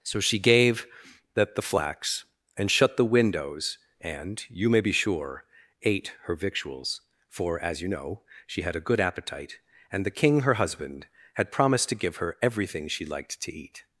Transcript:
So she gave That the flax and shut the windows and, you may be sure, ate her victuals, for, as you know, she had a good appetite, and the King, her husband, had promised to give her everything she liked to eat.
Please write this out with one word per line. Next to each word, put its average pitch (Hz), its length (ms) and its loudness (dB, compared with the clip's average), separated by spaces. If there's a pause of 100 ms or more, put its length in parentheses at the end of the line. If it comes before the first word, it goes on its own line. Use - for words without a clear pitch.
So - 160 -4
she 101 200 0
gave 120 480 6 (460)
That 104 220 2
the 98 60 -2
flax - 640 -4 (320)
and 101 120 0
shut - 280 4
the 123 80 4
windows 85 720 0 (240)
and, 82 480 -8
you 104 200 0
may 113 120 8
be 101 100 0
sure, 73 540 -2 (380)
ate 104 300 0 (100)
her 87 120 -4
victuals, 73 680 -6 (280)
for, 87 300 -4
as 80 220 -4
you 90 60 -4
know, 82 340 -6 (240)
she - 180 -6
had 82 120 -4
a 82 60 -4
good 113 180 0
appetite, 85 600 -4 (320)
and 98 140 -4
the 101 60 -2
King, 147 300 4
her 127 140 4
husband, 71 500 -4 (300)
had - 160 -2
promised 135 380 4
to 120 60 0
give 92 220 -4
her 85 240 -4
everything 101 460 0
she - 180 -6
liked 73 360 -8
to - 120 -8
eat. - 300 -16 (160)